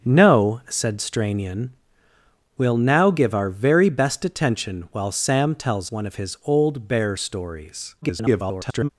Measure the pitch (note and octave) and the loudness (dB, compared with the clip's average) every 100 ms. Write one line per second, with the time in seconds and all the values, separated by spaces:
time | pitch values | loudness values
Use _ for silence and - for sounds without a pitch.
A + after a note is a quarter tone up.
0 | B2 C#3+ G3+ B2+ G#2 A#2 - - A#2 G#2 | 4 6 8 8 4 -2 -8 -4 -4 -4
1 | - A#2+ G#2 G2+ F#2+ F#2+ B2+ _ _ _ | -6 -4 -2 -2 -4 -6 -8 _ _ _
2 | _ _ _ _ _ - B2 A#2 B2 D3 | _ _ _ _ _ -2 0 2 2 4
3 | G3 D#3+ A#2 G#2+ G2 G2 C3 E3 G3 C3+ | 4 4 0 0 -4 -2 2 4 4 2
4 | C#3 - F3+ - C#3+ A2 - F#2 E2+ G#2+ | -2 -2 -6 -2 -2 -2 -6 -10 -10 -6
5 | G2 - - C3+ D3 D3+ C3 G#2 F2+ G#2+ | -6 -4 0 0 0 -2 -4 -4 -6 -8
6 | G#2 - F#2+ - - D3 D3+ C#3 G#2 A#2+ | -8 -8 -10 -8 0 2 2 -2 -4 -2
7 | G#2+ F#2+ - G2 F2 D#2+ D#2 - - _ | 0 -4 -6 -8 -8 -12 -14 -16 -16 _
8 | - F2 A2 G#2 G2 F#2+ G#2 - C#3+ | -6 -2 0 0 -2 -6 -6 -4 -4